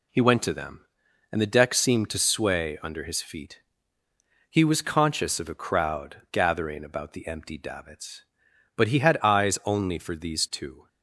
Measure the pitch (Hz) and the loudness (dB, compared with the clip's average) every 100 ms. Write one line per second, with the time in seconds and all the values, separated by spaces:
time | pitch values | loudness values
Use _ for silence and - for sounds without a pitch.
0 | _ - 120 120 - 73 69 - _ _ | _ 2 4 4 0 -6 -10 -14 _ _
1 | _ _ _ - 107 120 123 - - 117 | _ _ _ -2 2 4 4 4 2 2
2 | 104 98 - - 107 87 80 76 80 78 | 0 -2 -2 0 0 0 -2 -6 -10 -8
3 | 76 82 - 82 71 - _ _ _ _ | -8 -8 -8 -14 -14 -20 _ _ _ _
4 | _ _ _ _ _ 165 156 151 - 156 | _ _ _ _ _ 4 4 2 0 2
5 | 151 - 82 - 82 78 - 92 78 76 | 2 0 -4 -4 -6 -10 0 0 2 -4
6 | 71 - _ 104 87 82 78 76 76 76 | -8 -20 _ 2 2 2 -4 -8 -8 -10
7 | 73 92 - 80 - 73 67 69 71 76 | -10 -12 -10 -10 -10 -12 -12 -14 -16 -18
8 | - - _ _ _ _ _ - 110 139 | -18 -18 _ _ _ _ _ 0 2 4
9 | 160 160 107 101 101 95 - 104 95 85 | 4 4 4 4 2 -2 -2 -2 -2 -4
10 | - 82 85 80 - - 69 - _ _ | -6 -8 -6 -6 -6 -8 -12 -16 _ _